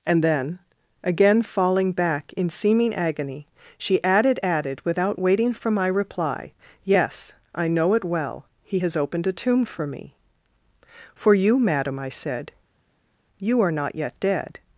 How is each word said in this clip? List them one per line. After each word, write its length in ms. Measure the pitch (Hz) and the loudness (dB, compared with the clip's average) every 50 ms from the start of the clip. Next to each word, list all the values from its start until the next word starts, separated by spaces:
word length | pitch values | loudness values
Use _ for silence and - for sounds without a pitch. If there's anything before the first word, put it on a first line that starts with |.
| _ | _
And 200 | 160 175 165 156 | 2 2 2 4
then, 340 | 160 156 139 131 147 180 - _ _ _ _ _ _ _ _ - | 2 2 0 -2 -6 -8 -12 _ _ _ _ _ _ _ _ -4
again 400 | 180 170 160 196 202 208 226 220 | -4 2 4 6 6 6 4 2
falling 480 | - - 202 185 185 185 190 190 190 | 0 0 0 2 2 2 2 0 0
back 420 | 185 190 180 170 151 147 - - - | 0 0 0 0 -2 -4 -6 -10 -6
in 160 | - 180 170 | -4 -4 -4
seeming 460 | - - - 208 220 226 233 233 - | -4 0 2 2 2 4 2 0 -2
agony, 520 | - 175 165 151 - 143 139 135 147 147 _ _ _ - - _ | -2 -2 -2 -2 -4 -6 -8 -8 -12 -14 _ _ _ -20 -20 _
she 260 | _ - - 190 180 - | _ -2 0 0 2 2
added 360 | 185 190 202 226 269 254 - | 2 2 4 4 2 0 0
added 420 | - 185 170 151 147 139 135 - _ | -2 -2 -2 -2 -2 -4 -6 -4 _
without 360 | 175 165 180 180 202 - - | -4 -2 0 -2 -2 -2 0
waiting 340 | 185 185 190 202 226 247 233 | 2 2 2 2 2 -2 -2
for 160 | - - 226 | -2 -2 -2
my 160 | 214 202 185 | 0 0 0
reply, 680 | 185 185 196 202 - - - 165 143 127 - - - _ _ _ - - _ _ | 0 0 -2 -2 -4 -4 -4 -2 -2 -4 -6 -10 -14 _ _ _ -20 -20 _ _
'Yes, 520 | 190 196 185 143 - - - - - - _ _ _ - | 2 4 4 2 0 -4 -14 -16 -16 -18 _ _ _ -6
I 140 | 170 170 | -4 -2
know 260 | 165 165 165 160 180 214 | 0 2 2 2 2 2
it 100 | 226 196 | 0 0
well, 440 | 170 175 165 147 123 117 131 - _ _ _ _ | -2 -4 -4 -4 -6 -8 -10 -14 _ _ _ _
he 160 | _ - | _ -4
has 180 | 185 175 175 - | -2 -2 -2 0
opened 320 | 160 143 143 - 170 175 | -2 -2 -2 -2 -2 -2
a 60 | 190 185 | -4 -4
tomb 320 | - - 254 247 254 247 | -2 0 0 2 2 0
for 200 | - - - 151 | -2 -4 -8 -8
me.' 300 | 143 135 - - 143 _ _ _ _ _ _ _ _ _ _ _ _ _ _ _ _ - - - - _ | -8 -8 -12 -14 -18 _ _ _ _ _ _ _ _ _ _ _ _ _ _ _ _ -20 -20 -20 -20 _
'For 220 | - - 214 208 | 0 4 4 4
you, 240 | 196 190 208 233 269 | 6 4 2 2 2
madam?' 400 | 247 196 156 143 139 143 135 135 | 2 2 0 0 -2 -2 -6 -6
I 80 | 135 | -8
said, 460 | 135 - - - 151 127 123 117 - _ _ _ _ _ _ _ _ _ _ _ _ _ _ _ _ _ _ | -8 -8 -6 -6 -4 -6 -6 -8 -12 _ _ _ _ _ _ _ _ _ _ _ _ _ _ _ _ _ _
'you 200 | 190 214 247 247 | -2 0 2 2
are 120 | 202 175 | 2 0
not 220 | 160 151 143 131 - | 0 -2 -4 -4 -4
yet 240 | - 151 123 _ _ | -6 -6 -6 _ _
dead.' 380 | - 196 196 143 - - - - _ _ _ | -2 0 0 0 -4 -8 -12 -20 _ _ _